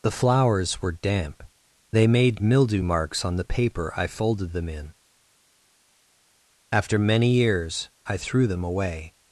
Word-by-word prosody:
The 110 - +1
flowers 125 -8 +2
were 90 -2 -3
damp; 95 -3 -4 0.5
they 110 0 +5
made 120 -2 +4
mildew 110 -2 +3
marks 85 -2 -2
on 90 -1 -3
the 90 - -3
paper 100 -8 -3
I - - -1
folded 105 -6 -3
them 85 -2 -5
in. 75 0 -12 1.8
After 110 - +1
many 110 +3 +3
years 95 -8 +1 0.2
I - - -4
threw 130 0 +1
them 90 -4 -4
away. 85 -3 -5
100 Hz, 140 wpm, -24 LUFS, 85-115 Hz, 1.8 s, they